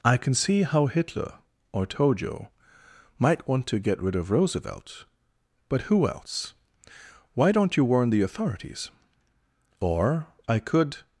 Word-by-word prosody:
"I 120 +1 +6
can 130 +2 -1
see 195 +11 +3
how 150 -3 +3
Hitler 165 +4 -3 0.4
or 95 - -2
Tojo 140 +6 -1 0.7
might 165 0 +2
want 130 -1 -1
to 110 - -1
get 95 -1 -1
rid 95 +1 -2
of 90 +1 -3
Roosevelt 180 - -2 0.7
but - - 0
who 210 -2 +3
else? - - -6 0.8
Why 195 - +4
don't 195 -4 +2
you 145 - +5
warn 125 -1 +3
the 105 -2 +3
authorities. 95 - -5 0.9
Or 120 - 0 0.2
I 115 -1 +3
could." 155 +5 +1
135 Hz, 140 wpm, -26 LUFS, 110-165 Hz, 0.9 s, I